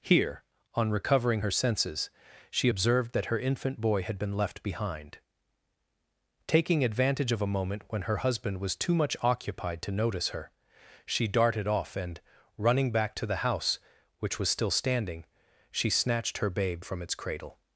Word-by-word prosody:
Here, - - +4 0.3
on 115 -2 +1
recovering 120 +1 +2
her 100 -1 -1
senses, 105 -9 +1 0.4
she 125 - +3
observed 120 +2 +3
that - - 0
her 115 - 0
infant 135 -1 -2
boy 105 -4 +2
had 100 +1 -5
been 100 0 -3
left 105 -2 -2
behind. 75 -2 -6 1.3
Taking 160 -3 +4
advantage 130 +2 +2
of 110 - 0
a 100 - +1
moment 100 +1 -2
when 105 -4 -3
her 105 +3 -1
husband 115 -7 -1
was 95 -1 -1
too 175 - +1
much 150 -5 +2
occupied 120 -8 -1
to - - -4
notice 100 -3 0
her, - - -9 0.5
she 115 - +1
darted 110 -1 +3
off 105 -2 -1
and, 90 -2 -5 0.4
running 120 +3 +3
back 110 -1 +1
to - - -3
the - - -1
house, - - +1 0.4
which - - -2
was - - +2
still - - +1
standing, 105 -11 0 0.5
she - - +1
snatched 120 -2 +2
her 105 - 0
babe 90 -2 -2
from 95 -2 -6
its 85 - -2
cradle. - - -7
110 Hz, 170 wpm, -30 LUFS, 95-125 Hz, 1.3 s, Here